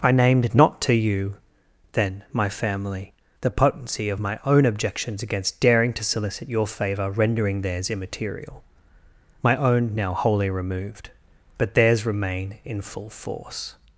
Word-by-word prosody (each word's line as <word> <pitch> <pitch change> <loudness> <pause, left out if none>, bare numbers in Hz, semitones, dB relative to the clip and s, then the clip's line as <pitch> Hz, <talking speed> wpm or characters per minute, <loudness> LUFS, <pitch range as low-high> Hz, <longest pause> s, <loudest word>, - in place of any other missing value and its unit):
I 125 - +6
named 125 -1 +4
not 150 +2 +6
to 125 - +4
you, 100 -3 0 0.6
then, 100 -2 -1
my 105 -1 +1
family, 100 -2 -5 0.3
the - - 0
potency 105 -1 0
of 100 -1 -3
my 105 +1 -4
own 145 0 +6
objections 110 -1 -2
against 100 -4 -3
daring 120 -1 +5
to 110 - -6
solicit 110 +2 -2
your 110 -3 0
favour 100 -2 -3
rendering 110 -1 0
theirs 95 0 -3
immaterial; 95 -4 -7 0.8
my - - +4
own 120 -4 +2
now 95 -4 -2
wholly 100 -2 +1
removed, 95 +3 -6 0.5
but - - -2
theirs 115 -1 +5
remain 100 -1 -3
in 105 -4 -6
full 100 +1 -11
force. 110 - -9
105 Hz, 145 wpm, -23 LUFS, 100-115 Hz, 0.8 s, I